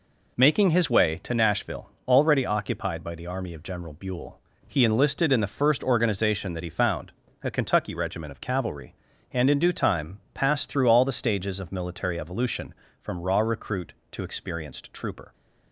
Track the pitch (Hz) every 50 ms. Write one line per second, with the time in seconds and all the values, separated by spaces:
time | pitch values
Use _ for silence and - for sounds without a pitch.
0 | _ _ _ _ _ _ _ - 127 147 - - 202 180 156 180 170 - 120 104
1 | 90 78 80 - - - 120 117 113 107 104 - - - 76 58 - - _ _
2 | _ - 127 135 151 156 147 139 120 90 107 107 - - 113 - - 95 85 82
3 | 82 87 85 80 85 87 90 95 92 90 85 78 80 - 92 90 87 82 73 -
4 | 95 95 92 85 65 65 - _ _ _ _ _ _ - - 139 120 113 107 117
5 | 143 143 - - 175 147 135 117 107 98 - - 143 151 147 - - 131 123 113
6 | 117 113 101 - 113 107 104 - - 95 85 82 80 82 - - 120 113 90 71
7 | - - _ _ _ _ _ _ - 127 - - 113 - - 170 - - 90 82
8 | 87 82 - 82 80 73 69 - - - 127 135 123 104 76 69 65 - _ _
9 | _ _ _ _ _ _ - 127 127 135 147 143 160 180 175 - 151 113 90 78
10 | 78 82 95 - _ _ _ - 139 139 147 139 - - - 143 131 120 113 120
11 | 127 135 123 - - 123 104 98 92 101 92 98 92 - 98 92 90 90 87 -
12 | - 92 87 85 78 78 90 107 127 120 - - 90 - - _ - _ _ _
13 | _ - 95 87 85 90 95 104 110 113 113 107 - - 107 92 85 - - _
14 | _ _ - - 95 85 - - _ 92 85 82 78 71 - - - - - -
15 | - 107 92 - - - _ _ _ _ _ _ _ _